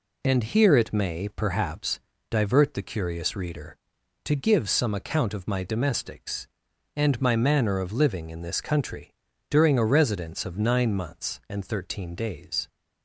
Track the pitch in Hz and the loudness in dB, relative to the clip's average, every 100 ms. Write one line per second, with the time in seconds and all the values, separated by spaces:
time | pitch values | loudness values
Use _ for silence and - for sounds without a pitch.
0 | _ _ 131 131 110 220 214 135 110 107 | _ _ 0 0 2 4 6 6 4 0
1 | 95 82 101 - 104 92 101 101 - - | 0 -2 -6 -2 -2 0 -2 -4 -6 -8
2 | _ _ _ 110 104 127 143 - - 110 | _ _ _ 0 4 4 4 0 -6 -4
3 | 90 85 82 101 90 82 78 - _ _ | -4 -4 -4 -4 -6 -8 -12 -18 _ _
4 | _ _ - 147 220 196 101 - 117 101 | _ _ -2 0 4 2 2 -2 0 -2
5 | - 151 113 104 98 98 92 113 139 123 | -2 -2 0 -2 -2 -4 -2 -2 0 -2
6 | - 76 - - - _ _ _ _ - | -8 -14 -10 -10 -12 _ _ _ _ 0
7 | 147 117 127 113 127 147 110 95 90 113 | 0 2 2 2 2 2 2 0 -2 0
8 | 147 92 80 82 85 - - 151 - - | 0 0 -8 -8 -6 -6 -2 -2 -2 -10
9 | - _ _ _ _ 147 160 131 110 147 | -14 _ _ _ _ 2 4 4 4 4
10 | 131 98 82 80 - 87 110 123 120 101 | 2 0 -6 -8 -6 0 2 2 2 0
11 | 85 - - - _ 101 92 104 - - | -4 -8 -10 -10 _ -8 -4 -6 -4 -8
12 | 87 85 113 85 85 - - _ _ _ | -8 -4 -6 -6 -8 -8 -8 _ _ _